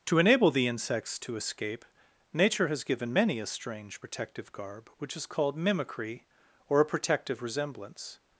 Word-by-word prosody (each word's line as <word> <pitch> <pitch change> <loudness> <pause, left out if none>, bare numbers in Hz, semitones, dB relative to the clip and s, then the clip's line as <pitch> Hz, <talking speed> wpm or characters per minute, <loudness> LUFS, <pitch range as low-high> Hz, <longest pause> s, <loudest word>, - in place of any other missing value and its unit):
To 165 - +4
enable 205 0 +8
the 130 -3 +3
insects 120 -1 -3
to 120 - -7
escape, 105 +1 -5 0.5
nature 190 +2 +4
has 150 -5 -3
given 120 -1 -3
many 205 - +3
a 105 - -7
strange 105 -1 -8
protective - - -9
garb, 100 +3 -12
which 145 -2 -8
is 155 - -5
called 145 -1 -1
mimicry 125 - -2 0.4
or 145 0 +4
a 150 - +7
protective 150 -6 -1
resemblance. 125 -3 -7
140 Hz, 155 wpm, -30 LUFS, 115-165 Hz, 0.5 s, enable